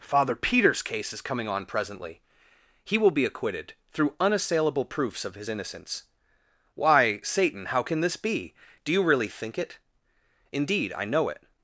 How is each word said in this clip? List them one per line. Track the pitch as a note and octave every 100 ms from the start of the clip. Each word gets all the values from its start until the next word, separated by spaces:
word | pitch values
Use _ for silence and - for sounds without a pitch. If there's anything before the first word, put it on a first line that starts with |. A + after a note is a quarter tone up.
"Father | - C#3+ C3
Peter's | A#2+ - A#3+ G3+ A#2+
case | - A2+ -
is | A2
coming | - B2 A2
on | G2
presently. | F#2 A2 G2 G2 E2+ E2 _ _ _ _ _ _
He | - A3
will | G#3+
be | C#3+
acquitted, | A#2+ - A2+ F2 - - _
through | - D3 -
unassailable | F#3+ G#3 - E3 D#3 C3+
proofs | B2 - B2 -
of | G2+
his | F#2 G#2
innocence." | G#2+ F#2 F2 E2 - _ _ _ _ _ _ _
"Why, | - D3+ D3 A#2 G#2
Satan, | - - F#3 G2+
how | F#2 B2+
can | A#2+ D#3+
this | F3
be? | - A3 F3+ F2 _ - -
Do | -
you | F#3
really | F3 C#3 G#2+
think | - A2+ C#3+
it?" | F3 - _ _ _ _ _ _ _
"Indeed, | - C#3+ G3+ G2+
I | D#2
know | G#2 D3 A#2
it. | - _ _